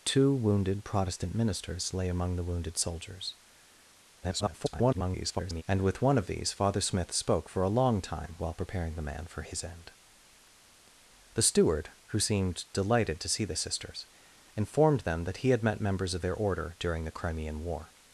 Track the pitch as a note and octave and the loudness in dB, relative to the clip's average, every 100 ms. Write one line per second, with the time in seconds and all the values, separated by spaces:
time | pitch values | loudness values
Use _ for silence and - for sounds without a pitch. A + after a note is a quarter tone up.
0 | - C3+ C#3 C#3 A2 G2+ F#2+ G2 - G#2 | 4 6 6 6 4 4 4 0 0 0
1 | F#2 - F2+ G#2 A2+ - - F2 - F#2+ | 0 -2 -2 2 2 0 -4 -6 -4 -2
2 | F#2 F2+ F2+ F2+ F2 F2 D#2+ - F2 E2+ | 0 0 0 0 -2 -2 -2 -2 -2 -4
3 | - F#2 - - - - - - - - | -10 -10 -12 -12 -20 -20 -20 -20 -20 -20
4 | - - F2+ - G#2 - - - A#2+ G2 | -20 -8 -4 -2 -4 -4 -6 2 2 2
5 | F#2 F2+ - - F2+ E2 - F#2+ F#2+ - | 0 -2 -4 -4 -4 -6 0 2 2 2
6 | C3 C3+ F2+ E2 - - G2+ G2+ - G2 | 2 2 0 -4 -4 0 0 2 0 -2
7 | E2+ - - F#2 - F#2+ F#2 A2+ C3 G#2 | 0 -2 0 0 0 0 2 4 4 2
8 | - D#2 D#2 E2+ E2+ D#2+ E2+ F#2 E2 D#2+ | -2 -8 -8 -6 -6 -4 -4 -2 -4 -4
9 | D2 - E2 - D#2 - E2+ E2+ E2+ - | -6 -6 -8 -10 -8 -8 -10 -12 -18 -20
10 | - - - - - - - - - - | -20 -20 -20 -20 -20 -20 -20 -20 -20 -20
11 | - - - - - - F#2 D2+ - - | -20 -20 -6 0 4 6 4 2 -2 -16
12 | - G#2+ - G#2 F#2 F2 - - G2 A#2+ | -4 -2 2 2 2 -2 -6 -2 2 2
13 | G2+ D2+ - - G2+ E2 - - - - | 2 -2 -4 -2 -2 -4 -4 -6 -8 -14
14 | - - - - - - G#2 - D#3 C3+ | -16 -20 -20 -20 -12 -4 -2 4 4 4
15 | F2 E2 F2 F#2+ B2+ B2 A2+ F#2 G#2 F#2+ | 0 -2 -2 0 2 4 2 0 -2 0
16 | F#2+ F2+ F2+ F2+ G#2 E2+ D#2+ - F2 E2 | -2 -2 -2 0 0 0 -4 -4 -4 -2
17 | D#2+ - F2 D#2+ D#2 D2+ E2 D#2 D2+ - | -4 -4 -4 -4 -4 -4 -4 -6 -8 -20
18 | - | -20